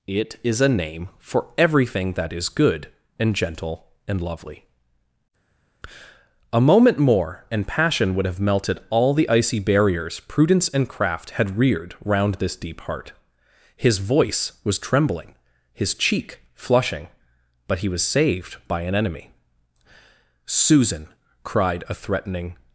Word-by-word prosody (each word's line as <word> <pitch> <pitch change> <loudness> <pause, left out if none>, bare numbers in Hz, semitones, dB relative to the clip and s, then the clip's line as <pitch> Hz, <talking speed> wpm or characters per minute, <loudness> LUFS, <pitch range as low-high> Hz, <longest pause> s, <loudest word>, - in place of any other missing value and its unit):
"It 100 +3 -4
is 120 0 0
a 135 - +6
name 85 - -3
for - - -3
everything 125 - +2
that 85 -3 -5
is 85 +1 -3
good - - +1 0.3
and 110 -2 0
gentle 80 -2 -5 0.2
and 95 -3 -3
lovely" 85 -1 -10 1.9
A 115 - +3
moment 210 - +7
more 135 -5 +2
and 105 -3 -3
passion 150 - +1
would 95 0 -1
have 90 0 -6
melted 100 -1 0
all 120 +5 +3
the 155 +2 +2
icy 115 0 +3
barriers 100 -5 +1
prudence 175 +4 +3
and 135 -5 -1
craft - - -4
had 95 +1 -2
reared 100 -10 +1
round 100 -1 +1
this 95 -4 -3
deep 80 -2 -12
heart. - - -9 0.6
His 115 -6 +3
voice 100 0 +1
was - - 0
trembling, - - -1 0.4
his - - -2
cheek - - -1
flushing; - - 0 0.6
but - - -2
he 100 - -2
was 90 -2 0
saved 135 - 0
by 85 -1 -3
an 90 +3 -4
enemy. 100 -7 -3 1.1
"Susan!" 115 - +4 0.3
cried 90 -2 -1
a - - -5
threatening 90 -2 -6
100 Hz, 135 wpm, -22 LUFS, 90-125 Hz, 1.9 s, moment